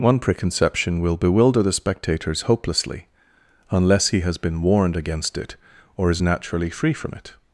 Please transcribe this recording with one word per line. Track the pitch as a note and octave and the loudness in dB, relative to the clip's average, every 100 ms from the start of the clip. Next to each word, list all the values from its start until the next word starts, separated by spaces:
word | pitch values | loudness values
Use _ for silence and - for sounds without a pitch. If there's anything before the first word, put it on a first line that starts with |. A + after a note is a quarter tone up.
One | A#2 C3 | 4 2
preconception | - F2+ F2+ - D#2+ - - F2 | 0 0 -2 0 0 0 -2 0
will | E2+ | 0
bewilder | E2+ F2+ G2 B2 B2 | 2 2 4 4 4
the | G2 | 2
spectators | - - F#2+ - D#2+ - D#2+ - | 0 -4 -4 -4 -4 -4 -4 0
hopelessly | A#2 - - - - - _ _ _ _ _ _ | 0 0 -4 -6 -10 -14 _ _ _ _ _ _
unless | F#2+ F#2 G2 - | 2 4 4 2
he | G2 | 0
has | F2 E2 | -2 -4
been | F2+ E2 | -4 0
warned | F2 G#2 F#2 | 2 4 2
against | E2+ D#2 D#2+ - - | 0 -4 -6 -6 -8
it | - - _ - _ | -10 -16 _ -20 _
or | - F2+ | -2 0
is | F2 | 2
naturally | F2 E2+ - E2+ E2+ | 0 0 -4 -4 -4
free | - D#3 | -2 -2
from | - - | -2 -8
it. | - - - _ | -12 -18 -20 _